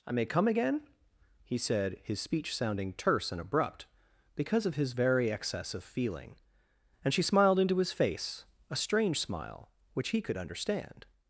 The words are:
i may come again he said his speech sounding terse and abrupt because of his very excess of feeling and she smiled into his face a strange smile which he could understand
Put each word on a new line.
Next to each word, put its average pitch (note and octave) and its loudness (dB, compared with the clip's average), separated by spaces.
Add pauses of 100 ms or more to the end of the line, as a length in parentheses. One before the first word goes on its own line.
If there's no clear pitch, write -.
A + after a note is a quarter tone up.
i - -4
may A#2+ 2
come F3+ 2
again B3+ 0 (560)
he B2 -4
said G2 0
his G#2 -4
speech - -4
sounding G2 -2
terse - 0
and E2+ -6
abrupt B2+ -2 (500)
because G#3 0
of E3 0
his C3+ 0
very B2 2
excess - -6
of G2 -8
feeling G#2 -4 (680)
and C3+ 2
she F3+ 2
smiled G3 6
into F#3 4
his F3+ 0
face - -2 (240)
a - -4
strange G#3 0
smile C2 -6 (220)
which - -2
he A3+ 0
could G#2 -2
understand F#2 -6 (240)